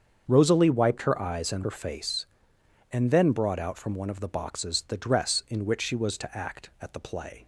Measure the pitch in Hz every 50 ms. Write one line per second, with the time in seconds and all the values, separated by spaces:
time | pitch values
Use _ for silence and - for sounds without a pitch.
0 | _ _ _ _ _ - 123 139 156 151 175 165 170 165 131 117 117 117 120 -
1 | - 139 - - 98 87 85 85 85 - - 92 92 104 - - - 87 73 73
2 | - - - - - _ _ _ _ _ _ _ _ _ _ _ _ _ - 123
3 | 123 123 135 170 180 156 117 113 110 101 92 87 85 87 92 - - 107 101 95
4 | 98 101 101 95 101 92 - - - - - - - 87 85 - - - 113 95
5 | - 117 131 107 - - - - _ _ 113 107 101 101 117 - - - 127 117
6 | 113 104 - - - - - 98 90 - - - - - _ _ - - - -
7 | - - - 87 92 98 - - -